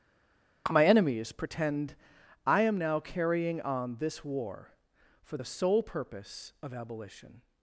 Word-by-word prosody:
My 155 -1 +7
enemies 140 - +5
pretend 145 -1 -4 0.5
I 210 - +5
am 220 -2 +3
now 155 -3 0
carrying 170 -1 -1
on 125 -3 -4
this 155 +3 -5
war 135 -9 -7 0.5
for - - -9
the - - -6
sole 195 +5 +2
purpose 105 - -10
of 145 -3 -10
abolition. 120 0 -12
145 Hz, 125 wpm, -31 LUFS, 120-170 Hz, 0.5 s, My